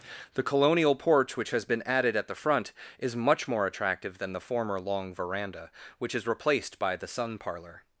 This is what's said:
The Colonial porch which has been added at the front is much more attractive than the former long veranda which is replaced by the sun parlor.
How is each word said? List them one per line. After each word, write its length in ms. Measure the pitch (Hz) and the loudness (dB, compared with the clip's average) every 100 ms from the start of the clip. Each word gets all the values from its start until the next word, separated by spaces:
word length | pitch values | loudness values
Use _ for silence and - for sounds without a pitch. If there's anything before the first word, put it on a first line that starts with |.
| - - - | -16 -16 -6
The 100 | - | -4
Colonial 520 | - 139 143 170 151 | 0 4 6 6 4
porch 420 | 131 165 147 127 - | 4 6 6 6 -2
which 140 | 110 | -2
has 140 | 120 | -2
been 180 | 98 113 | 0 -2
added 320 | 113 131 123 | 0 2 2
at 120 | 107 101 | 0 -4
the 80 | |
front 380 | 95 151 139 101 - - - | -4 2 0 0 -14 -20 -8
is 160 | 131 | -6
much 320 | 117 120 156 - | 0 2 2 2
more 200 | 117 98 | 0 0
attractive 500 | - 98 90 101 92 | 0 -2 -2 -6 -8
than 160 | 98 | -8
the 60 | 92 | -8
former 400 | - 120 110 95 | -4 -4 -2 -2
long 340 | 92 98 95 | -2 -2 -4
veranda 580 | 90 90 98 101 85 82 - - - | -6 -4 -4 -4 -8 -16 -18 -20 -8
which 180 | 120 | -4
is 120 | 120 110 | -2 -2
replaced 520 | 113 151 139 - - | 0 2 0 -2 -2
by 160 | 98 | -2
the 120 | 92 95 | -2 -6
sun 300 | - 117 110 | -4 -4 -4
parlor. 460 | 98 87 85 80 _ _ | -6 -8 -12 -18 _ _